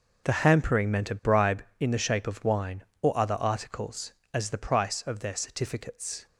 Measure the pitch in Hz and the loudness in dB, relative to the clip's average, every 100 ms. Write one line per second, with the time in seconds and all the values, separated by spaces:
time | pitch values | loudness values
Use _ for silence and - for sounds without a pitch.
0 | _ _ - 120 156 160 - 117 104 101 | _ _ -2 4 6 6 4 0 2 0
1 | 104 101 - 107 101 98 - _ 127 120 | -2 -2 4 4 4 0 -8 _ -2 0
2 | - 110 113 101 113 104 95 92 _ _ | 0 -2 -2 -2 0 0 -2 -8 _ _
3 | 151 - 107 104 110 110 - - 101 - | 0 2 0 0 0 -2 -6 -8 -8 -8
4 | - _ _ 123 107 110 - 123 98 - | -12 _ _ -6 -4 -6 0 2 2 -4
5 | - 107 101 92 - - 127 110 - - | -6 -6 -6 -6 -8 -6 -6 -6 -10 -12
6 | - - - | -10 -10 -14